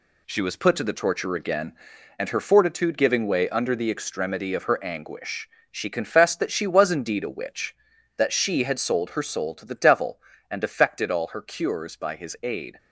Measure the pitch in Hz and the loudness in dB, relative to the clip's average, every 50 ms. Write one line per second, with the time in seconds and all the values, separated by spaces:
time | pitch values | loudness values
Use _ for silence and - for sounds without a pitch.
0 | _ _ _ _ _ - - 110 95 90 - _ - 180 175 - 131 107 - - | _ _ _ _ _ -6 -4 -2 -2 -2 -4 _ 2 2 2 2 -4 -4 -4 -2
1 | - 98 90 - - 92 90 85 - 85 80 76 78 - - _ - - - - | -2 -2 -2 -2 -4 -4 -6 -4 -4 -4 -4 -4 -4 -8 -12 _ -20 -20 -20 -20
2 | - - _ - 101 - - 107 - - 196 208 185 170 - - 175 165 156 - | -20 -20 _ -8 -8 -4 -4 -6 2 6 8 8 8 8 4 0 -2 -2 2 4
3 | 139 123 123 117 113 101 95 90 92 - - 113 120 123 127 113 117 110 104 - | 4 4 4 2 2 2 2 2 2 2 0 -2 0 0 -2 -2 -2 -2 -2 -4
4 | - - - 95 95 95 95 92 98 95 92 87 - - 120 - - 90 85 78 | -8 -10 -4 -4 -4 -2 -2 -4 -4 -4 -4 -4 -2 -2 -2 -2 -2 -8 -8 -8
5 | 78 - 73 - - - - - - _ _ _ _ _ - - - 104 - 120 | -10 -12 -14 -12 -12 -12 -12 -12 -12 _ _ _ _ _ -12 -10 -8 -6 -6 -6
6 | 107 - - 165 170 165 - _ - - - - - 196 165 190 202 180 180 147 | -8 4 6 6 6 6 4 _ -4 -4 -2 -4 -4 4 6 6 6 6 2 -2
7 | 117 113 104 98 85 73 - - - - _ - - - _ _ _ _ _ _ | 0 -2 -2 -2 -2 -4 -6 -8 -10 -8 _ -10 -10 -10 _ _ _ _ _ _
8 | _ _ _ - 110 - - - - - 185 139 120 135 139 - - - 101 85 | _ _ _ 0 0 0 2 -2 -2 0 0 0 0 -2 -2 -4 -2 -2 -2 -2
9 | 90 - - 151 143 - - 95 78 78 80 - - 110 123 - - 156 135 - | -2 -2 -6 -6 -6 -4 -4 -4 -4 -4 -6 -10 -12 -14 -8 4 6 6 6 6
10 | 76 57 - _ _ - - _ _ _ 98 101 98 104 - - 151 131 - - | 2 -8 -8 _ _ -20 -20 _ _ _ -6 -4 -4 -6 2 2 2 2 2 -6
11 | 113 92 90 85 82 - - 107 - - - - 170 139 95 82 80 82 - _ | -4 -2 -2 -2 -2 -4 -8 -14 -12 -12 -8 -4 -4 -4 -2 -4 -6 -10 -10 _
12 | 82 78 78 78 87 82 - - - 123 117 87 71 58 50 - _ _ | -8 -8 -8 -8 -10 -12 -12 -8 -8 -6 -6 -6 -10 -12 -16 -20 _ _